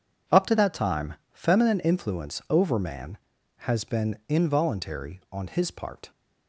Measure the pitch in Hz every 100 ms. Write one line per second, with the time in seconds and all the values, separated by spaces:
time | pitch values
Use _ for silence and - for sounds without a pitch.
0 | _ _ _ 175 - 220 202 - 101 78
1 | 76 - _ - - 202 233 214 165 180
2 | - 90 76 - - 156 190 113 87 67
3 | 69 107 _ _ _ _ - 117 - 113
4 | 110 101 - 156 170 143 165 98 - 71
5 | 71 90 _ 98 92 - 175 - - -
6 | - _ _ _